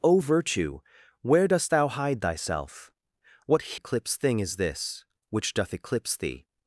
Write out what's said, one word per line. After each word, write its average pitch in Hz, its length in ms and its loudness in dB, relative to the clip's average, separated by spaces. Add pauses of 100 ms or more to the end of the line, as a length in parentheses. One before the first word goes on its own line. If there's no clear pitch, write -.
O 175 140 6
virtue, 139 600 0 (440)
where 165 260 4
dost 175 220 2
thou 147 180 4
hide 143 320 -2
thyself? 80 720 -4 (540)
What - 320 0
eclipse - 420 -4
thing 127 220 0
is 95 180 -4
this - 480 -6 (260)
which - 240 -4
doth 98 200 -2
eclipse - 420 -4
thee 65 320 -8 (180)